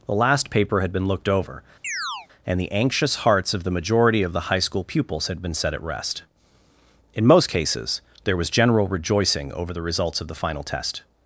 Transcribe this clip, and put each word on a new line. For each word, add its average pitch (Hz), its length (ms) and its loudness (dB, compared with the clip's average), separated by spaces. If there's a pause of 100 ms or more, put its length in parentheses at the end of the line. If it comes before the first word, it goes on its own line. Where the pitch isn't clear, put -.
The 107 80 -2
last 127 340 2
paper 101 320 2
had 92 100 -2
been 95 160 -2
looked 95 220 -2
over, 80 340 -2 (800)
and 92 140 0
the 90 120 -2
anxious 131 460 0
hearts 101 380 2
of 92 80 -4
the 90 80 -2
majority 110 520 2
of 87 100 -2
the 85 160 -4
High 95 100 2
School 92 260 0
pupils - 420 -4
had 90 140 -6
been 85 140 -4
set 78 180 -2
at 73 100 -8
rest. - 400 -6 (920)
In 110 120 2
most 160 220 8
cases 69 540 -4 (220)
there 95 140 0
was 85 140 -2
general 113 360 4
rejoicing 87 680 0
over 87 200 -6
the 85 80 -6
results 85 400 -2
of 78 60 -8
the 82 80 -10
final 78 260 -4
test. - 400 -8 (240)